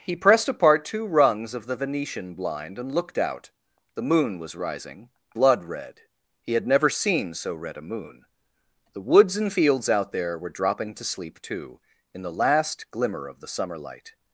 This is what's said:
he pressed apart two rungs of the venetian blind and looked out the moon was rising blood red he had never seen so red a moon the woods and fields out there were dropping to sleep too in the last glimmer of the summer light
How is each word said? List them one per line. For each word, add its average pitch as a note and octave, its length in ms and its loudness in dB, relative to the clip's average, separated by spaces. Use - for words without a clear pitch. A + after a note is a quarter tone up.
he F3 120 -4
pressed G#3+ 340 6
apart D3+ 340 6
two A3 220 -6
rungs A#2+ 480 4
of A2+ 140 -8
the B2+ 80 -2
venetian C3+ 580 -6
blind E2 460 -6
and C3 140 -8
looked F3 240 -4
out D2 340 -4
the A2+ 80 -6
moon C3 380 2
was E2 160 -10
rising E2 540 -8
blood A#2+ 280 4
red D2 380 -10
he A#2+ 120 -4
had A2 120 0
never C3+ 240 4
seen C3 460 -2
so F#2 180 -6
red D#2+ 240 -8
a D#2 40 -12
moon D#2+ 440 -10
the G2 80 -10
woods F3+ 360 6
and G#3 160 -4
fields C#3 380 2
out G2+ 220 2
there F2 260 -4
were E2+ 120 -8
dropping G2+ 460 -4
to A#2 80 -14
sleep - 380 -10
too C#2+ 380 -10
in F#2+ 80 -12
the F2+ 100 -6
last C3 600 -2
glimmer G2 360 -4
of C2+ 120 -14
the D2+ 80 -16
summer F2+ 300 -6
light C2 360 -14